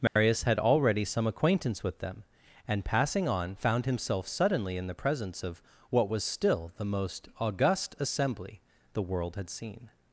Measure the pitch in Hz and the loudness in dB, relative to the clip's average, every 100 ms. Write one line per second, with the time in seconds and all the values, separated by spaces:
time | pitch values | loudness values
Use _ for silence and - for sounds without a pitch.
0 | 117 107 110 113 - 110 113 147 131 104 | 4 4 4 4 2 2 4 4 4 2
1 | 104 - 113 - 156 190 127 107 95 - | 0 0 -2 2 2 2 0 -2 -4 -4
2 | 95 110 - _ - - - 104 - 110 | -8 -8 -18 _ -20 -16 -2 -2 2 2
3 | 147 202 170 95 87 98 117 117 131 123 | 2 0 2 0 -2 -2 0 2 0 -2
4 | - 98 - - 190 170 95 92 92 90 | 0 -2 -2 0 2 2 -2 -4 -4 -4
5 | 135 147 98 87 90 85 _ - _ 123 | -2 -2 -4 -6 -8 -8 _ -20 _ 0
6 | 104 107 - - 202 98 82 - 104 101 | 2 0 -2 0 2 2 -2 -6 -4 -2
7 | 95 - - - 113 95 139 190 - - | -2 -6 -16 -4 -4 2 2 2 -4 -6
8 | 139 - 139 104 95 110 _ _ _ - | -4 -2 -2 -2 -10 -14 _ _ _ -4
9 | 90 90 85 92 90 - 113 98 120 _ | -2 -2 -2 -6 -8 -8 -10 -12 -18 _
10 | _ | _